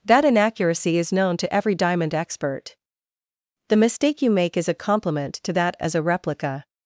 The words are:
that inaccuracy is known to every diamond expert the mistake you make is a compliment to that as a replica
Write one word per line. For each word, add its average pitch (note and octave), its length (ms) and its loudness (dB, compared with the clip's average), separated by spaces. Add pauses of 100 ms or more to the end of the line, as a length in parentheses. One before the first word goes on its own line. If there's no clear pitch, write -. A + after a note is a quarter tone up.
that C4 220 4
inaccuracy F#3 720 2
is E3+ 160 -2
known F#3 240 0
to - 160 -4
every G3+ 220 0
diamond F3 380 0
expert D3+ 640 -6 (920)
the G#3+ 80 4
mistake C4 440 2
you B3+ 80 2
make F3+ 280 0
is E3+ 100 -2
a F3 60 -2
compliment E3 600 -4
to - 180 -8
that F3 260 -2
as E3 160 -4
a E3 60 0
replica D3+ 640 -4 (200)